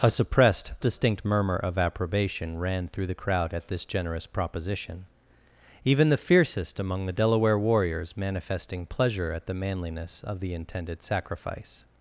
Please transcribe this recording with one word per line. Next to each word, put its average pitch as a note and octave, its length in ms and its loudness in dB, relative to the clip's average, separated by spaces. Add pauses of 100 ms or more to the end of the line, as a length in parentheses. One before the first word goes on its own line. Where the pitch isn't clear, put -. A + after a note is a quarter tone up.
A A#2+ 60 6
suppressed, - 680 4
distinct A2+ 480 0
murmur G2+ 320 2
of F#2 200 -2
approbation F2 800 0
ran F2+ 300 -2
through F#2+ 200 -4
the F2+ 60 -4
crowd F2+ 400 -2
at E2+ 140 -6
this F2+ 160 -4
generous E2 420 -4
proposition; F2+ 840 -6 (760)
even C#3 240 6
the D3+ 80 6
fiercest - 640 2
among F#2+ 260 -2
the F#2 60 -2
Delaware A2 480 4
warriors F#2 560 0
manifesting F#2+ 680 -4
pleasure G2 480 -2
at E2+ 140 -8
the F#2+ 60 -4
manliness F2+ 680 -6
of G2+ 160 -6
the F2+ 140 -4
intended E2+ 480 -8
sacrifice. - 840 -6 (160)